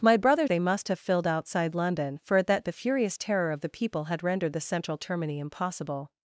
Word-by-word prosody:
My 225 Hz, 0 st, +9 dB
brother 285 Hz, +8 st, +5 dB
they 175 Hz, -, +2 dB
must 185 Hz, +4 st, 0 dB
have 190 Hz, -3 st, 0 dB
filled 180 Hz, -2 st, +1 dB
outside 165 Hz, +1 st, 0 dB
London, 165 Hz, -5 st, -1 dB
for 195 Hz, -1 st, +4 dB
at 185 Hz, -, +3 dB
that 200 Hz, -1 st, +3 dB
the 175 Hz, -, -3 dB
furious 240 Hz, -1 st, 0 dB
terror 185 Hz, -7 st, 0 dB
of 145 Hz, -, -6 dB
the 165 Hz, -, -4 dB
people 170 Hz, -6 st, -3 dB
had 170 Hz, 0 st, -3 dB
rendered 180 Hz, -3 st, 0 dB
the 165 Hz, -, -3 dB
central 165 Hz, 0 st, -3 dB
termini 160 Hz, -3 st, -4 dB
impossible. 150 Hz, -2 st, -5 dB
175 Hz, 220 wpm, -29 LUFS, 160-190 Hz, -, My